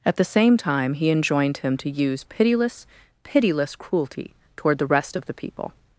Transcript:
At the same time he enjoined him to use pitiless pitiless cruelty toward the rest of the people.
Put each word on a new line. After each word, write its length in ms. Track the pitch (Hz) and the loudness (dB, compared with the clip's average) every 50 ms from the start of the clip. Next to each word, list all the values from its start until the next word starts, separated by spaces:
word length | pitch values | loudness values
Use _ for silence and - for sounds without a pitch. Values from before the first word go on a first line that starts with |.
| _ | _
At 120 | 196 175 | 0 0
the 80 | - 185 | 0 -2
same 340 | - - 214 220 240 240 | 2 2 4 6 6 4
time 380 | 226 - 156 143 139 131 131 147 | 4 2 -2 -2 0 0 -2 -2
he 160 | 143 160 160 | 0 0 2
enjoined 460 | 160 156 151 - 151 143 143 139 143 | 2 2 0 0 2 2 2 0 -2
him 200 | - - 135 131 | -2 -2 -2 -2
to 120 | 131 - 147 | -2 -4 -6
use 340 | 139 143 143 135 135 135 | -4 -2 -2 -2 -2 -6
pitiless 640 | - _ - - 220 233 233 233 240 240 - - - _ - - _ _ _ _ _ | -8 _ -2 0 2 2 2 2 0 -4 -4 -10 -20 _ -20 -20 _ _ _ _ _
pitiless 500 | - - 285 233 196 156 147 143 - - | 0 0 2 2 4 2 0 -2 -4 -6
cruelty 600 | _ - - - 175 143 - - - - - _ _ _ _ _ | _ -8 -4 -2 -2 -2 -4 -8 -12 -12 -14 _ _ _ _ _
toward 240 | - - 156 147 139 | -2 0 0 2 2
the 80 | 147 | 2
rest 320 | 135 147 143 143 - - | 2 2 2 2 0 -10
of 120 | - 143 | -8 -8
the 60 | - | -8
people. 400 | - - - - _ - - - _ _ _ _ _ | -12 -10 -10 -12 _ -10 -10 -10 _ _ _ _ _